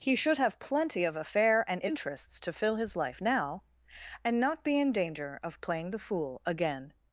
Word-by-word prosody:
He 265 -1 +4
should 310 +4 +4
have 260 - +2
plenty 285 - 0
of 165 -2 +1
affair 220 +8 +4
and 180 0 -3
interests 145 - -2
to 175 - -3
fill 215 +5 +1
his 225 -2 -2
life 125 - -3
now, 200 - 0 0.6
and 235 0 +2
not 300 +5 +1
be 290 -1 +2
in 280 -2 +3
danger 155 -8 -3
of 165 -2 -9
playing 170 0 -3
the 225 - -4
fool 155 - -4
again. 155 -5 -2
195 Hz, 195 wpm, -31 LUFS, 160-255 Hz, 0.6 s, He